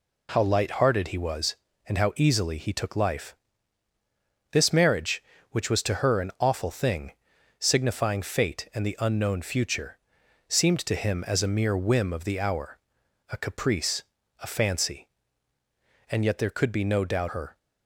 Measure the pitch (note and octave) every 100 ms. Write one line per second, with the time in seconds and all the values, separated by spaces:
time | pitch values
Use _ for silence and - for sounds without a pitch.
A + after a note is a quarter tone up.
0 | _ _ - A#2 G2+ G2+ G#2 - B2+ A#2
1 | F2+ F2+ E2+ D#2 D2 - _ _ - G2+
2 | G#2 - D3+ A2 E2 D#2+ - - G2 G#2
3 | G2+ D2 - - _ _ _ _ _ _
4 | _ _ _ _ _ D3+ - D#3 E3+ F#2
5 | D#2+ - _ - _ A#2 - A2+ - G2
6 | C3+ G#2+ F2+ - B2+ B2+ F2 - C3 E2+
7 | C#2 _ _ _ _ _ - C3+ C3 -
8 | A2 G2+ - - F#2+ - - A2 G#2 -
9 | A2+ G#2+ G#2 F#2 - B2+ A#2+ - C#2+ -
10 | _ _ _ _ _ - E3+ F3 - F#2
11 | G#2+ F2+ G2 G2 G2 G#2 A2 F#2+ F#2+ B2
12 | F#2+ E2 F#2 G2 G2+ E2+ C#2 - _ _
13 | _ _ _ - - - C3+ F#2 - -
14 | _ _ _ _ - - G#2+ F2+ - C#2+
15 | - _ _ _ _ _ _ _ _ _
16 | _ A2+ G#2+ - G#2 - C3 G#2 G2+ G#2
17 | F#2 F#2+ F2 F2+ D2 _ _ _